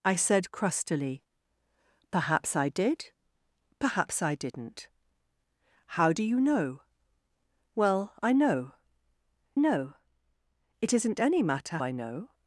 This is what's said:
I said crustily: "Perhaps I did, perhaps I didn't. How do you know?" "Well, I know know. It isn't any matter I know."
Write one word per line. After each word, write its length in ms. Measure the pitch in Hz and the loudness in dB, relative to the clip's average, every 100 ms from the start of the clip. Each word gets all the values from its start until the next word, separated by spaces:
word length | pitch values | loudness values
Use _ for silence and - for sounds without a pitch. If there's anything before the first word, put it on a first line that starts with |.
I 120 | 190 | 0
said 360 | 180 - 202 180 | 0 2 2 0
crustily: 680 | - 196 - - 151 139 131 _ _ _ _ _ _ _ _ _ | -4 -4 -2 -2 -2 -2 -6 _ _ _ _ _ _ _ _ _
"Perhaps 460 | 180 156 156 - | -4 0 0 0
I 140 | 156 143 | -2 -2
did, 420 | - 208 320 - _ _ _ _ _ _ _ | 0 -2 -2 -6 _ _ _ _ _ _ _
perhaps 440 | 269 - - - | -2 -2 -2 -2
I 120 | 160 | -2
didn't. 560 | 147 135 131 113 - - _ _ _ _ _ _ _ _ _ | -4 -8 -10 -14 -14 -20 _ _ _ _ _ _ _ _ _
How 260 | _ - 165 | _ 0 2
do 120 | 175 | 2
you 160 | 220 247 | 0 2
know?" 420 | 269 285 139 131 _ _ _ _ _ _ _ _ _ | 2 2 -2 -6 _ _ _ _ _ _ _ _ _
"Well, 400 | - 202 190 202 - | 0 2 2 -2 -2
I 120 | 226 | 2
know 400 | 262 285 135 127 _ _ _ _ _ _ _ _ - | 4 4 2 -4 _ _ _ _ _ _ _ _ 0
know. 380 | 311 180 135 - _ _ _ _ _ _ _ _ | 2 2 -4 -12 _ _ _ _ _ _ _ _
It 140 | - | 0
isn't 260 | 240 233 - | 0 0 0
any 220 | 254 359 | 2 2
matter 360 | 180 139 - 165 | 2 -2 -4 -4
I 100 | 131 | -4
know." 380 | 127 117 127 240 _ | -4 -6 -8 -12 _